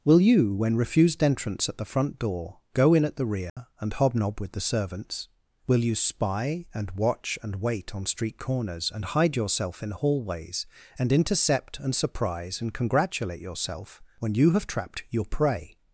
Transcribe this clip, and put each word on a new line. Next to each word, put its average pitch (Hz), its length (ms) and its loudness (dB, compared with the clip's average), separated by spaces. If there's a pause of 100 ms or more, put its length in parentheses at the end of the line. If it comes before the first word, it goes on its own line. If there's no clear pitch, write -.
Will 156 160 8
you, 180 360 6
when 113 220 2
refused 156 440 4
entrance 139 480 0
at - 80 -10
the 107 80 -4
front 135 320 -2
door, 90 440 -6 (120)
go 147 220 6
in 151 100 4
at - 120 -6
the 135 80 -2
rear 101 420 -6 (120)
and 107 140 -4
hobnob 110 480 0
with 95 120 -8
the 101 80 -6
servants? - 640 -6 (400)
will 127 120 4
you 117 160 0
spy, 117 800 -4
and 101 180 -6
watch 104 500 -2
and 98 200 -6
wait 110 340 -4
on 98 100 -6
street - 320 -4
corners, 104 560 -4
and 107 120 -6
hide 156 320 0
yourself 101 440 -2
in 107 100 -6
hallways, 101 760 -4 (320)
and 123 140 2
intercept 151 680 0
and 135 160 -4
surprise, 90 680 -4
and 113 140 -4
congratulate 120 640 -2
yourself 87 640 -10 (160)
when 110 160 -2
you 143 180 6
have 202 140 0
trapped - 440 -8
your 110 140 -2
prey? - 540 -2 (160)